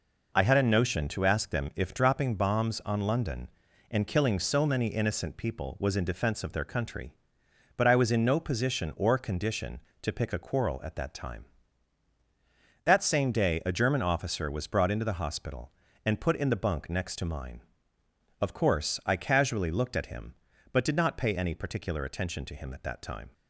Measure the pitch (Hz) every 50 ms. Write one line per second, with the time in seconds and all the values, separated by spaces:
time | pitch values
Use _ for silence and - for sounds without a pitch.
0 | _ _ _ _ _ _ _ 98 98 107 135 - 131 117 110 110 127 - - 80
1 | 73 71 - 98 92 95 101 110 - - - 76 71 73 - - 92 - - -
2 | 127 127 135 - 143 127 110 92 101 98 104 110 113 113 110 - - 104 104 104
3 | 101 101 113 123 113 82 65 62 62 - _ _ _ _ _ _ _ _ - 104
4 | 104 - - 151 147 127 101 90 - - - 143 151 151 135 127 120 107 - 110
5 | 107 107 104 - - - - - - 113 113 - 69 67 - - 98 101 95 101
6 | 87 87 87 - - 117 107 - - 78 - 78 71 - - 123 113 - - -
7 | 62 62 - _ _ _ _ _ _ _ _ _ _ _ _ - 120 120 123 127
8 | 127 101 120 117 113 120 139 165 - - 135 107 123 127 - - 90 78 73 -
9 | 92 110 127 127 - - 95 85 98 110 110 - - 58 60 60 - _ _ _
10 | - 110 - - 120 - - 80 - - - 135 120 90 65 69 - 76 - -
11 | 67 65 - - - 64 58 55 55 _ _ _ _ _ _ _ _ _ _ _
12 | _ _ _ _ _ _ _ _ _ _ _ _ _ _ _ _ _ 160 185 202
13 | - - - 147 139 131 110 113 101 90 80 82 - 92 87 - 117 131 147 135
14 | 95 87 85 82 - 92 - - 82 71 71 76 71 - - 101 90 90 104 110
15 | 113 110 98 85 87 73 - - _ 80 - 60 58 - _ _ _ _ _ _
16 | _ 110 107 101 - - - - 143 139 117 92 - 104 85 76 - - 85 92
17 | 90 - - - 90 85 80 69 64 64 60 57 - _ _ _ _ _ _ _
18 | _ _ _ _ _ _ _ _ 104 95 - - 170 147 95 76 73 - - -
19 | _ - 98 87 - - 135 135 139 131 120 104 90 82 80 107 123 - - 85
20 | - - - 60 55 57 - _ _ _ _ _ _ - - 127 127 160 147 165
21 | 165 151 - - - 113 98 85 92 87 80 - - - - 101 - - 82 76
22 | 67 69 - - 95 87 - - 67 - 73 67 69 67 65 - - 65 60 -
23 | - - 62 52 55 60 - _ _